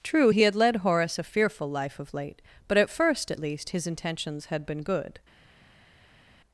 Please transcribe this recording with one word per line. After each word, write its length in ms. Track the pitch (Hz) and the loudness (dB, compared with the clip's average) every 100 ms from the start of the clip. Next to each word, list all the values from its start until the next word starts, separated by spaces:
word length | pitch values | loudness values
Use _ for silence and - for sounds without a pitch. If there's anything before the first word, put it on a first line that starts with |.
True, 260 | - 320 247 | 0 4 6
he 160 | 208 | 6
had 120 | 214 | 4
led 240 | 202 233 226 | 4 2 2
Horace 400 | 185 170 165 - | 0 2 0 -4
a 60 | |
fearful 440 | 160 214 214 - 143 | -4 0 0 -2 -6
life 300 | 143 139 - | -4 -6 -10
of 160 | 147 | -10
late, 260 | 143 143 - - - - | -8 -10 -14 -20 -20 2
but 100 | 202 | 4
at 120 | 202 | 4
first, 420 | - 330 269 - | 2 0 0 -4
at 80 | - | -6
least, 320 | 151 147 - | -6 -6 -6
his 160 | 180 170 | -6 -6
intentions 600 | 165 170 160 - 147 - | -6 -6 -6 -8 -8 -6
had 200 | 156 147 | -8 -6
been 160 | 151 | -8
good. 380 | 147 180 - - _ _ _ _ _ _ _ _ _ _ _ _ _ | -4 -4 -4 -16 _ _ _ _ _ _ _ _ _ _ _ _ _